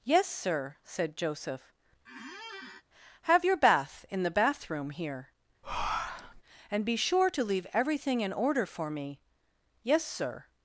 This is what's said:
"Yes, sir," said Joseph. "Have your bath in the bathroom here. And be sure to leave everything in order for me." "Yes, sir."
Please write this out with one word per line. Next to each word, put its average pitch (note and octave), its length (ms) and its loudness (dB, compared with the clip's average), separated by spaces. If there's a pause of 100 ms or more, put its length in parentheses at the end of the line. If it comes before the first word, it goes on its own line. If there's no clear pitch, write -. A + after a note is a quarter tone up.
"Yes, F4 240 4
sir," D3 560 -2
said D#3+ 320 -4
Joseph. D3 560 -4 (1500)
"Have F4 220 6
your F#4 140 4
bath E3+ 500 4
in F#3+ 140 -2
the F3 80 2
bathroom E3 640 0
here. C#3+ 420 -8 (1400)
And G#3 140 -2
be A3+ 140 0
sure F#4 320 4
to C#4+ 160 0
leave G3 260 -2
everything C4 480 0
in G3 140 -2
order B3+ 320 0
for D#3 240 -6
me." C#3+ 320 -8 (600)
"Yes, D#4 220 2
sir." - 440 -6 (180)